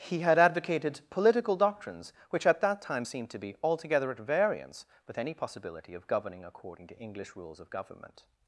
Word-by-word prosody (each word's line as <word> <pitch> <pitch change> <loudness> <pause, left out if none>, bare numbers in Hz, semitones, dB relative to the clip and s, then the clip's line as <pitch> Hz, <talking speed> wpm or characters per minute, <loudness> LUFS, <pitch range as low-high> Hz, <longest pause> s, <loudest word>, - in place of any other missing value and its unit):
He 175 -2 -5
had 165 -1 +5
advocated 170 -4 +3
political 225 +1 +4
doctrines 200 - -1 0.2
which - - -2
at 165 - +6
that 205 -1 +1
time 125 -9 -5
seemed 120 -1 -9
to 110 - -11
be 100 -1 -11
altogether 155 -4 0
at 120 - -9
variance 110 - -1 0.2
with - - -11
any - - -4
possibility 85 - -11
of 90 +3 -15
governing 90 -3 -4
according 85 0 -17
to - - -21
English 105 -4 -13
rules 85 -5 -16
of - - -20
government. - - -13
145 Hz, 185 wpm, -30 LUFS, -, 0.2 s, at